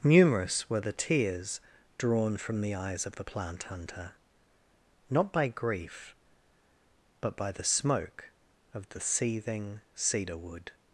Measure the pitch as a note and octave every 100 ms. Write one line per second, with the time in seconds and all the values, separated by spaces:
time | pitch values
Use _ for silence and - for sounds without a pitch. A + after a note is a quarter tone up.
0 | C#3+ E3+ F3 G#2+ F2+ - - A2 G#2 -
1 | - D#3 G#2 F2+ F#2+ - - - _ -
2 | B2 A2+ A2 G#2 - G#2+ G#2 G2 F#2+ F#2
3 | G2 - - G2 F2 F2 - F#2 E2+ -
4 | F2 - _ _ _ _ _ _ _ _
5 | _ C3+ G3 F3 C#3 - A#2 G2 E2 -
6 | - - _ _ _ _ _ _ _ _
7 | _ _ A2+ - G2+ F#2+ F#2 - C#3 B2+
8 | - - - _ _ _ _ G#2+ G2 -
9 | - - A#2+ A2+ A#2 G#2+ G#2 G#2+ _ -
10 | - A2 F2+ E2 E2+ E2+ - - _